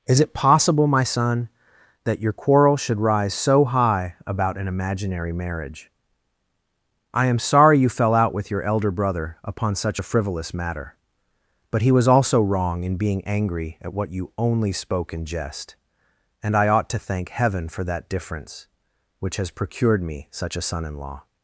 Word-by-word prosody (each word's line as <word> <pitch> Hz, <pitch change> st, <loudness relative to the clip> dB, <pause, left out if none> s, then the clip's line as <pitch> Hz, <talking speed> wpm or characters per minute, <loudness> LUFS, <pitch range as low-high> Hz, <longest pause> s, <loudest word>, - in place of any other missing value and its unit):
Is 130 Hz, +1 st, +5 dB
it 155 Hz, -, +2 dB
possible, 150 Hz, +2 st, +5 dB
my 135 Hz, -2 st, +4 dB
son, 120 Hz, 0 st, -1 dB, 0.6 s
that -, -, -2 dB
your 110 Hz, -1 st, 0 dB
quarrel 145 Hz, +4 st, +5 dB
should 115 Hz, -5 st, -2 dB
rise 105 Hz, -3 st, +1 dB
so 140 Hz, +5 st, +4 dB
high 110 Hz, -9 st, +1 dB
about 95 Hz, -1 st, -2 dB
an 100 Hz, -1 st, -6 dB
imaginary 95 Hz, -2 st, -5 dB
marriage? 85 Hz, -3 st, -8 dB, 1.2 s
I 125 Hz, +2 st, +2 dB
am 120 Hz, -2 st, +2 dB
sorry 145 Hz, +4 st, +7 dB
you 130 Hz, -2 st, +4 dB
fell 115 Hz, -1 st, +1 dB
out 115 Hz, -3 st, +4 dB
with 105 Hz, +2 st, -6 dB
your 100 Hz, -2 st, -3 dB
elder 105 Hz, 0 st, 0 dB
brother 85 Hz, -4 st, -3 dB
upon 105 Hz, -1 st, -4 dB
such 105 Hz, 0 st, -3 dB
a 100 Hz, -, -4 dB
frivolous 95 Hz, -8 st, -2 dB
matter; 85 Hz, -5 st, -7 dB, 0.7 s
but 115 Hz, -, 0 dB
he 130 Hz, +3 st, +4 dB
was 130 Hz, -1 st, +5 dB
also 130 Hz, -2 st, +6 dB
wrong 90 Hz, -3 st, -2 dB
in 90 Hz, 0 st, -4 dB
being 95 Hz, -2 st, -2 dB
angry 90 Hz, -5 st, -4 dB
at 85 Hz, -, -10 dB
what 105 Hz, +1 st, -5 dB
you 95 Hz, -1 st, -8 dB
only 115 Hz, -3 st, 0 dB
spoke 90 Hz, -2 st, -5 dB
in 80 Hz, 0 st, -7 dB
jest, 80 Hz, +1 st, -9 dB, 0.7 s
and 105 Hz, 0 st, 0 dB
I 105 Hz, 0 st, +4 dB
ought 110 Hz, +1 st, +2 dB
to 115 Hz, -, -3 dB
thank 90 Hz, -3 st, -6 dB
heaven 100 Hz, -9 st, -2 dB
for 95 Hz, +3 st, -7 dB
that 85 Hz, -2 st, -6 dB
difference -, -, -9 dB, 0.5 s
which 95 Hz, -1 st, -5 dB
has 95 Hz, -4 st, -4 dB
procured 105 Hz, +1 st, -1 dB
me 75 Hz, -4 st, -9 dB
such -, -, -7 dB
a -, -, -5 dB
son 85 Hz, -1 st, -4 dB
in 75 Hz, -1 st, -10 dB
law. 70 Hz, -1 st, -12 dB
100 Hz, 180 wpm, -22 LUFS, 90-120 Hz, 1.2 s, sorry